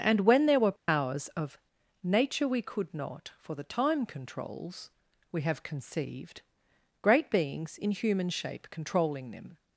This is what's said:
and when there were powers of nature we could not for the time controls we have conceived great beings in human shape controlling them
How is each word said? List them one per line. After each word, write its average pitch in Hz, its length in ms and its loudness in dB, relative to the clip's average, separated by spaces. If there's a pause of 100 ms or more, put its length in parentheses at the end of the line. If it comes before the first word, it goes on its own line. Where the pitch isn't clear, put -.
and 214 200 4
when 247 260 8
there 285 120 6
were 214 120 4
powers 143 580 -2
of - 280 -6 (460)
nature 240 440 2
we 247 160 0
could - 280 -6
not 139 460 -8
for - 180 -10
the 139 100 -10
time 285 400 0
controls - 880 -10 (420)
we 165 80 0
have 151 220 -2
conceived 135 800 -8 (600)
great 262 280 6
beings 156 480 -2
in 208 140 -2
human 196 380 0
shape - 420 -8
controlling 151 640 -2
them 92 260 -16 (180)